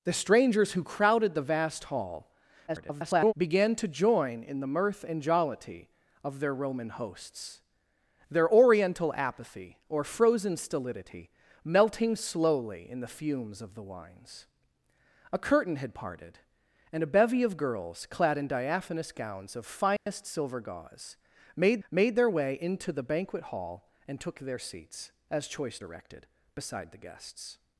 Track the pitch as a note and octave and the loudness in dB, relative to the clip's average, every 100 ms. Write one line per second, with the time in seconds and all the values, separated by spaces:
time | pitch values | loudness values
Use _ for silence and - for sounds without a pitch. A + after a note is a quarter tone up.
0 | - E3+ - A3 C4 G#3+ G3 F#3 C#3 - | -2 -4 6 6 8 4 2 0 -4 2
1 | G#3 A3+ G#3+ D#3 C3+ D#3 D#3+ - - C3+ | 4 6 4 0 0 2 0 -2 -6 -4
2 | F#2+ D#2+ - _ _ _ - D#3+ - D3 | -4 -8 -12 _ _ _ -8 -8 -6 -8
3 | E3 F3 G#3+ D3+ E3+ F#3 G#3+ A3+ G3+ C#3 | 2 6 6 4 2 4 4 2 -2 2
4 | G3+ A3 C3+ A#2 A#2 C#3 C3+ D3+ G3+ G3 | 4 4 2 -4 -6 -6 -2 0 0 -2
5 | - D#3+ C#3+ E3+ D#3 G#2+ - E2+ - _ | -6 -4 2 2 2 -2 -10 -14 -16 _
6 | _ _ D3 C3+ C#3+ C3+ C#3 C3 A2+ - | _ _ -8 -4 -4 -2 -4 -4 -8 -8
7 | G#2 F2 - - - - _ _ _ _ | -8 -10 -16 -14 -16 -16 _ _ _ _
8 | _ _ _ D#3+ E3 A3 B3+ G#3+ F#3 F3+ | _ _ _ 2 6 8 8 8 4 0
9 | E3 C#3+ C3+ - A#2 G#2 F2+ - _ D3+ | -2 0 -4 -4 -16 -14 -16 -20 _ -4
10 | C#3+ - A3+ A#3 G3 E3 - D3+ B2 G2+ | -4 4 4 4 0 -4 -4 -4 -4 -8
11 | - F2 E2 _ _ _ D#3 F3+ G#3+ G#3+ | -12 -16 -18 _ _ _ 2 4 4 4
12 | A3+ A3 - E3+ D#3+ D3 A2+ F2 E2+ B2+ | 0 0 -4 2 2 2 -2 -10 -10 -10
13 | A#2+ - D3+ C#3 A2 G2+ G#2+ G#2 G2 F#2 | -10 -6 -4 -4 -6 -12 -14 -14 -14 -14
14 | E2+ F#2 - - - _ _ _ _ _ | -14 -20 -20 -20 -20 _ _ _ _ _
15 | _ _ - F#3+ - D4 F#3+ C#3+ C3 - | _ _ -8 -6 2 2 2 -6 -6 -8
16 | G2 F2 E2 - _ _ _ _ _ D#3+ | -10 -10 -18 -20 _ _ _ _ _ -4
17 | D#3 G3 A3+ B3 A#3 E3 C#3+ A2 E2+ E2+ | 2 4 4 4 0 0 -2 -2 -6 -10
18 | - - E3 D3 C#3+ B2+ C3 F3+ - E3 | -14 0 2 2 -2 -2 -2 -4 -4 -8
19 | D#3+ - A2 G2 G2 A#2+ A2 - G3 G#3 | -8 -8 -8 -8 -10 -12 -12 -2 0 0
20 | - - - - C#3+ B2 G2+ F2 D2+ - | -4 -10 -8 -6 -4 -6 -8 -12 -14 -18
21 | - - _ _ - - F#3 A#3 - E3+ | -20 -20 _ _ -14 2 2 2 -2 2
22 | A3+ A3 A#3+ E3 C3+ C3+ E3+ F#3 - C#3+ | 2 4 2 2 -2 -2 -4 -2 -4 -6
23 | B2 D#3 F#3 F#3 - G#2 F2 F2+ _ _ | -2 -4 -2 -8 -8 -8 -8 -12 _ _
24 | - C#3 F3 - C3+ B2 - F2+ D#2+ - | -12 -10 -10 -8 -8 -8 -8 -14 -16 -16
25 | - _ _ D#3 - - C3 - F#2 E2 | -18 _ _ -6 -6 -8 -8 -8 -14 -16
26 | _ - - _ _ - - A2 E2+ G2 | _ -20 -20 _ _ -12 -10 -10 -10 -16
27 | F2 E2+ - - - - _ | -18 -16 -18 -16 -18 -18 _